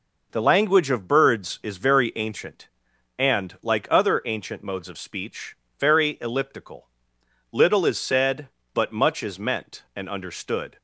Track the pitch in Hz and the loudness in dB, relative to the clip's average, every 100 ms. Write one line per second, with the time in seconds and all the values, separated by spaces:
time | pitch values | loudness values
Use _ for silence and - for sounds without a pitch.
0 | _ _ _ - 120 175 214 190 139 123 | _ _ _ 0 4 4 6 4 4 -2
1 | 92 147 147 113 92 - 110 90 123 139 | 2 4 4 2 -4 -8 -8 -2 2 2
2 | 120 113 110 101 80 - - _ _ _ | 2 -4 -6 -8 -14 -16 -20 _ _ _
3 | _ - 135 110 92 - 110 110 - 170 | _ -2 0 0 -2 -8 -2 -2 2 2
4 | 202 151 120 110 - 98 98 95 87 82 | 4 0 -2 -6 -6 -10 -6 -6 -8 -14
5 | - 95 95 - - - _ _ 143 156 | -12 -10 -10 -12 -16 -18 _ _ 2 2
6 | 151 - 117 127 135 95 - 67 _ _ | 2 -4 -4 -2 -4 -10 -14 -18 _ _
7 | _ _ _ _ _ 113 165 202 165 117 | _ _ _ _ _ 2 4 4 2 0
8 | - 131 135 135 143 _ _ 117 110 110 | -2 0 0 -2 -10 _ _ -2 -2 2
9 | 143 156 110 90 113 113 - - _ - | 2 2 -8 -6 -4 -4 -8 -20 _ -10
10 | 92 98 90 - - 107 69 _ | -8 -8 -8 -12 -4 -4 -4 _